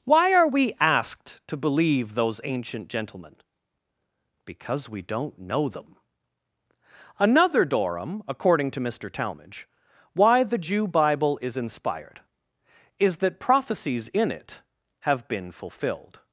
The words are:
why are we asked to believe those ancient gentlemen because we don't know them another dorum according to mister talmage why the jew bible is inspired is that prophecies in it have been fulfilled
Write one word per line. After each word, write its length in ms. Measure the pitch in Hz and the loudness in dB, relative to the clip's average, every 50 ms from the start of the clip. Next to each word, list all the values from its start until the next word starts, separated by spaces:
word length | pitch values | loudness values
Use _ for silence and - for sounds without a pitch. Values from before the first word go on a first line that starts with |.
| _ | _
why 300 | 240 294 320 330 381 381 | 6 4 6 6 6 6
are 140 | 359 339 | 6 4
we 260 | 302 240 277 269 226 - _ | 4 4 2 0 0 2 _
asked 600 | 151 156 147 123 110 - - _ _ - - - _ | 2 4 4 2 0 -2 -12 _ _ -20 -20 -20 _
to 80 | - 160 | -10 -8
believe 600 | 143 143 151 139 151 170 160 147 131 120 107 107 | -2 -2 0 2 2 2 2 2 0 -2 -2 -2
those 260 | 120 117 113 107 - - | 0 0 0 -2 -4 -6
ancient 440 | - 131 123 117 - - 113 98 | -6 -6 -6 -6 -6 -10 -10 -10
gentlemen 480 | - - 113 107 104 - 95 85 76 - _ _ _ _ _ _ _ _ _ _ _ _ _ _ _ _ _ _ _ _ _ _ | -6 -6 -6 -6 -6 -10 -16 -16 -16 -20 _ _ _ _ _ _ _ _ _ _ _ _ _ _ _ _ _ _ _ _ _ _
because 440 | - 87 _ - - 127 147 127 120 | -18 -16 _ -6 -6 -6 -6 -6 -8
we 140 | 107 101 87 | -10 -10 -6
don't 340 | - 107 113 147 147 - | -6 -6 -6 -6 -6 -10
know 320 | - 95 92 110 139 151 127 | -14 -8 -4 -2 -2 -2 -2
them 280 | - - - _ - _ _ _ _ _ _ _ _ _ _ _ _ _ _ _ _ _ _ _ - - - - _ _ | -4 -10 -16 _ -20 _ _ _ _ _ _ _ _ _ _ _ _ _ _ _ _ _ _ _ -20 -20 -20 -20 _ _
another 480 | 202 208 240 311 359 370 294 247 180 | 2 4 6 4 4 4 4 2 2
dorum 560 | 135 131 113 98 90 87 87 90 127 190 214 - | 2 2 0 0 0 -2 -4 -6 -6 -8 -10 -8
according 460 | - 131 _ - 185 170 147 139 135 | -10 -10 _ 4 4 4 4 2 -2
to 100 | - 135 | -4 -4
mister 280 | 123 120 113 - - 98 | -4 -4 -6 -8 -12 -10
talmage 560 | - - 123 104 82 73 78 85 - - - _ _ _ _ _ _ _ _ _ _ | -6 -6 -6 -6 -6 -10 -16 -20 -20 -20 -20 _ _ _ _ _ _ _ _ _ _
why 320 | 170 202 226 240 254 254 | 4 6 6 6 4 4
the 120 | 202 240 | 2 -2
jew 300 | 208 160 151 202 208 214 | -4 -2 -2 -2 -2 -2
bible 500 | 190 151 165 151 151 147 139 151 147 143 - | 0 2 2 2 2 2 2 0 0 0 -2
is 160 | 123 127 117 | -6 -6 -4
inspired 640 | 131 120 110 - - _ 120 82 80 76 - - - _ _ _ _ _ _ _ _ _ _ _ _ _ _ _ | -4 -6 -6 -8 -6 _ -6 -6 -6 -12 -16 -20 -20 _ _ _ _ _ _ _ _ _ _ _ _ _ _ _
is 200 | _ 202 190 175 | _ 0 0 0
that 240 | - 190 185 170 _ | 0 -2 -2 -2 _
prophecies 680 | - - 262 269 262 - 220 - - 151 123 120 110 113 | 2 2 2 2 2 -2 -8 -6 -4 -4 -4 -4 -6 -4
in 220 | - 202 226 143 | -2 -2 -2 -2
it 300 | 87 76 - - - - _ _ _ _ _ _ _ _ | -4 -8 -12 -20 -20 -20 _ _ _ _ _ _ _ _
have 260 | - 151 143 127 117 | -2 -2 0 -2 -2
been 240 | _ 117 98 92 90 | _ -6 -6 -6 -10
fulfilled 680 | 87 - 101 87 - - - 127 98 - - - - - _ _ | -12 -12 -14 -14 -8 -4 -4 -4 -4 -4 -10 -20 -20 -20 _ _